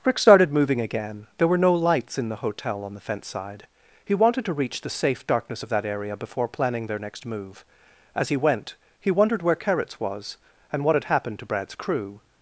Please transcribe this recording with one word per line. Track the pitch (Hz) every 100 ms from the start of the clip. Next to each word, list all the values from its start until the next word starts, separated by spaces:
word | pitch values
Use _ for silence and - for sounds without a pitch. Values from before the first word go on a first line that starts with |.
Rick | 262 -
started | - 196 170
moving | 147 139 123
again. | 113 113 107 104 107 -
There | 165
were | 180
no | 185
lights | 175 165 151 - -
in | 113
the | 107
hotel | 113 - 127 101
on | 101
the | 101
fence | - 101 -
side. | 98 98 104 - _ _ _
He | -
wanted | 196 220 247
to | 208
reach | 147 127 -
the | -
safe | - 143 127 -
darkness | 120 - 117
of | 110
that | 110 104
area | 104 104 101
before | 110 - 120
planning | - 127 120 110
their | 107
next | 104 - 120
move. | 110 95 95 _ _ _ _ _ -
As | 135
he | 139
went, | 151 113 - - _ _
he | 202
wondered | 180 208 214
where | 170 160
Carrots | - 170 - -
was, | 104 101 104 - _ _ _
and | 143 147
what |
had | 156 -
happened | 156 - 104
to | 110
Brad's | 104 98
crew. | - - 151 98 104 _ _